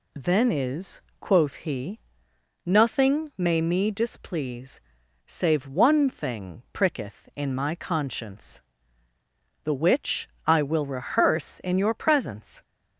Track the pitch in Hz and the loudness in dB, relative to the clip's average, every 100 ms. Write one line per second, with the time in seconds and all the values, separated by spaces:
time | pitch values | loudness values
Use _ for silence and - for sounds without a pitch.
0 | _ - 147 185 247 156 127 143 190 - | _ -6 0 2 2 2 -2 -4 -8 -12
1 | _ _ - 185 147 - 165 131 139 220 | _ _ 4 4 4 -2 -6 -4 -4 -10
2 | _ _ _ _ _ _ - 196 226 - | _ _ _ _ _ _ 2 4 4 4
3 | 269 294 311 - 180 165 165 180 208 202 | 2 2 -2 -2 0 2 2 0 0 -2
4 | 233 - - 170 131 120 131 - _ _ | -4 -4 -6 -6 -6 -8 -12 -18 _ _
5 | _ _ - - 170 156 139 139 254 302 | _ _ -8 0 2 2 0 2 4 4
6 | 277 - 139 113 95 82 _ - 190 - | 2 -2 -6 -4 -8 -12 _ -2 0 0
7 | 104 - - - 143 131 143 170 - 165 | -10 -10 -16 -6 -4 -2 -4 -6 -4 -2
8 | 139 - 110 98 - - _ _ _ _ | -2 -6 -10 -10 -12 -12 _ _ _ _
9 | _ _ _ _ _ _ - 135 165 254 | _ _ _ _ _ _ -6 0 2 2
10 | - - - _ - 160 143 156 139 131 | -2 -6 -8 _ 2 2 2 0 -2 -6
11 | - - 240 147 - - - 185 202 226 | -2 2 2 2 -4 -8 -2 0 0 0
12 | - 294 175 104 - - _ _ _ | 2 2 0 -10 -10 -14 _ _ _